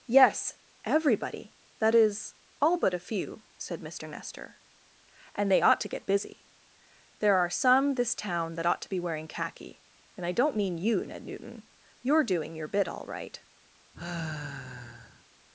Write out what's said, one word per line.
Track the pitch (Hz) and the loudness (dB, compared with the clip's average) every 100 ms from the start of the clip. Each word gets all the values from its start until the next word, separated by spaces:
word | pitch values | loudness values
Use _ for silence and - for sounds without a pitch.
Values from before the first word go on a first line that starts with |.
| - | 6
"Yes, | 254 240 - - - _ _ | 8 8 4 -10 -12 _ _
everybody | - 302 311 127 131 - - _ _ _ | 0 2 4 2 -2 -8 -12 _ _ _
that | 220 | 4
is, | 226 214 208 - - _ _ | 6 4 2 -12 -18 _ _
all | 302 349 | 2 4
but | 214 | 2
a | 180 | 0
few," | - 101 92 - _ _ | -4 -4 -4 -8 _ _
said | - 170 | -8 -8
Mister | 160 - 156 | -8 -10 -10
Nestor, | - - - 57 - _ _ _ _ _ - - - | -10 -12 -12 -14 -16 _ _ _ _ _ -20 -12 -4
"and | 202 | 2
they | 185 | 4
ought | 175 - | 4 2
to | - | 0
get | - - | -6 0
busy. | 196 - - _ _ _ _ _ _ _ _ | 0 0 -16 _ _ _ _ _ _ _ _
There | 214 | 2
are | 185 180 | 4 2
some | - 254 262 285 | 0 4 4 4
this | 254 240 | 0 -2
town | - 196 175 165 | -4 -4 -2 -2
that | 165 165 | -2 -2
ought | - | -2
to | - | -2
be | 185 | -4
wearing | 170 156 160 | -2 -4 -6
khaki, | - 165 - - - _ _ _ | -6 -6 -8 -16 -16 _ _ _
and | - | -6
I | 175 | -2
don't | 175 285 214 | 2 2 2
mean | 196 170 | -2 0
you, | 196 214 | 0 0
Ned | - 87 | -2 -8
Newton. | - - - - - _ _ _ | -10 -10 -10 -14 -18 _ _ _
You're | 247 311 | 2 2
doing | 233 180 160 160 | 2 0 -2 -8
your | 156 | -2
bit, | 202 175 | 0 0
all | - - | -4 -8
right." | 87 87 - _ _ _ _ _ - 170 170 160 151 143 139 131 123 120 117 - - _ _ _ | -8 -10 -14 _ _ _ _ _ -12 -8 -6 -6 -6 -8 -10 -12 -12 -14 -16 -20 -20 _ _ _